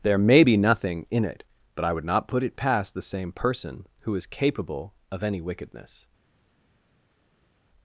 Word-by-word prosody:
There 100 -1 +3
may 120 +11 +9
be 120 -9 +7
nothing 100 -6 +1
in 115 -1 +1
it, 95 - -9 0.3
but 90 - -3
I 85 - 0
would 80 -1 -6
not 85 - 0
put 125 -1 -1
it 125 - -4
past 115 -8 -1
the 95 - -7
same 95 -3 -6
person, 125 +6 -4
who 110 - -4
is 95 - -5
capable 140 -7 -4 0.2
of 95 +1 -8
any 100 -4 -3
wickedness." 90 +1 -12
100 Hz, 170 wpm, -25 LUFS, 90-120 Hz, 0.3 s, may